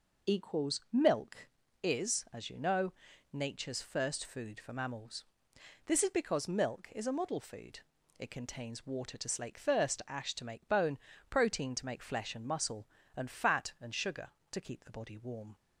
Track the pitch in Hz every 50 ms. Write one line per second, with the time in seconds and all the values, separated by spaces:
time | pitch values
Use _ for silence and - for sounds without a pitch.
0 | _ _ _ _ _ - 202 190 - - - 160 143 143 139 - _ _ - 254
1 | 311 294 151 107 - - - - - _ _ _ _ _ _ _ - 180 135 120
2 | 180 240 - - - - - 117 - - 123 120 135 180 190 185 190 185 - _
3 | - - - - _ _ - 143 143 143 - - - 147 123 - - - - 151
4 | 131 143 147 - - - - 131 120 107 107 - - - 120 127 131 127 120 110
5 | 110 117 - - - _ _ _ _ _ _ - - - - - _ - 330 330
6 | - 381 - 359 - - 175 147 - - 175 214 180 117 123 - - - - -
7 | 214 254 262 311 370 - 247 151 - - - - 58 60 - - - _ _ _
8 | _ _ _ _ 127 - - 135 123 - - 135 120 113 117 - - 131 135 127
9 | 127 - - - - - - - 120 117 _ - - 294 277 226 156 131 - -
10 | - - 139 139 - - - - 127 117 113 - _ _ 208 208 175 156 143 -
11 | - - - - - _ - 277 247 220 - - 147 127 127 - - 131 123 -
12 | - - 139 117 104 - - 117 113 131 156 151 - - 117 107 101 _ _ -
13 | _ _ - - 127 127 - - - 220 160 131 - - - _ 127 120 - -
14 | - 196 151 - - - _ _ _ _ - 190 - - 127 - - - 110 110
15 | 113 - 107 104 117 127 120 113 107 107 104 _ _ _ _ _